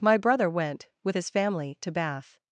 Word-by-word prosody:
My 215 +1 +8
brother 230 -2 +4
went, 160 -4 -3
with 195 0 -1
his 180 -3 -2
family, 180 -9 -1
to 175 - -5
Bath. 150 -6 -4
175 Hz, 185 wpm, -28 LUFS, 155-205 Hz, -, My